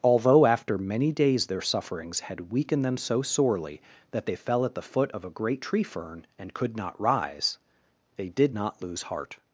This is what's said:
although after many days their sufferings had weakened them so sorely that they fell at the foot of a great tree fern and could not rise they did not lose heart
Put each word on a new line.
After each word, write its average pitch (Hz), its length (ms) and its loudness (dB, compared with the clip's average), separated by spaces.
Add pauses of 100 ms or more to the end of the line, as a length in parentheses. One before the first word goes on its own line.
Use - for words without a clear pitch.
although 127 440 8
after 113 320 2
many 110 320 0
days 139 340 2
their 95 160 -4
sufferings 85 600 -6
had 90 300 -10
weakened 143 320 0
them 127 140 -2
so 123 240 0
sorely 104 600 0 (280)
that 113 160 -4
they 95 100 -2
fell 123 300 0
at 127 80 -4
the - 80 -6
foot 131 300 -2
of 87 160 -10
a 92 40 -10
great 113 320 -4
tree 208 220 -2
fern 82 420 -10 (120)
and 95 160 -12
could 113 240 -4
not 95 220 -8
rise 92 580 0 (580)
they 95 140 -6
did 131 280 2
not 104 300 -4
lose 87 200 -6
heart 76 340 -8 (160)